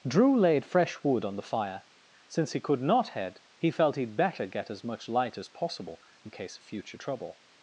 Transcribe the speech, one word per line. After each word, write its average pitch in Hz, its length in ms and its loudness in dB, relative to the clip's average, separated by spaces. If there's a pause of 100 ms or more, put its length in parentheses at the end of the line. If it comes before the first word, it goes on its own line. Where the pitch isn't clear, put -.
Drew 240 320 6
laid 160 260 6
fresh - 380 2
wood 123 200 2
on 101 120 -4
the 101 60 -6
fire. 101 420 -4 (440)
Since - 260 -2
he 147 60 -2
could 131 220 0
not 220 280 2
head, 110 300 -6 (180)
he 165 120 0
felt 151 260 2
he'd 117 220 -4
better 170 300 0
get 98 220 -6
as 101 140 -10
much 117 240 -8
light 120 300 0
as 98 100 -10
possible 90 540 -8 (220)
in 107 80 -16
case - 260 -12
of - 60 -20
future - 340 -10
trouble. 104 460 -10 (220)